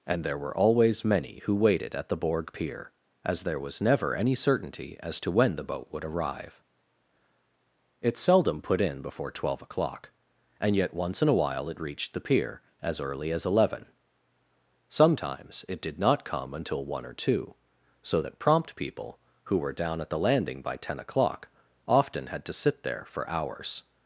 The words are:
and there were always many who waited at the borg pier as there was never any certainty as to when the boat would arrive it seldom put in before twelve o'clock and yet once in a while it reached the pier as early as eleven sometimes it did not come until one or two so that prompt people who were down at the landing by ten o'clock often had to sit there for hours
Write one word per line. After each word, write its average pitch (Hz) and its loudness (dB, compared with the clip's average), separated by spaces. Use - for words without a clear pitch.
and 85 -2
there 71 -2
were 71 -6
always 113 4
many 90 0
who 101 2
waited 101 2
at 71 -6
the 90 0
borg 82 -2
pier - -8
as - -2
there 80 -2
was 69 -6
never 101 2
any 120 2
certainty 80 -2
as 82 -6
to 87 -2
when 104 4
the 73 -6
boat 69 -8
would 76 -6
arrive 78 -6
it 120 0
seldom 120 4
put 92 2
in 69 0
before 69 -8
twelve 69 -2
o'clock - -6
and 104 2
yet 92 2
once 90 -2
in 151 4
a 139 4
while 71 0
it 82 -8
reached 73 -6
the - -4
pier 87 0
as 80 -4
early 69 -4
as 85 -2
eleven 101 2
sometimes - 2
it 92 -6
did 78 -6
not 117 4
come 65 -6
until 76 -4
one 67 -6
or 60 -14
two - -2
so 82 0
that - -4
prompt 160 2
people - -8
who 98 2
were 69 0
down 80 -2
at - -8
the 78 0
landing 85 0
by 65 -6
ten - -6
o'clock - -2
often 117 2
had 73 -8
to 82 -6
sit - 0
there 64 -6
for - -6
hours - -6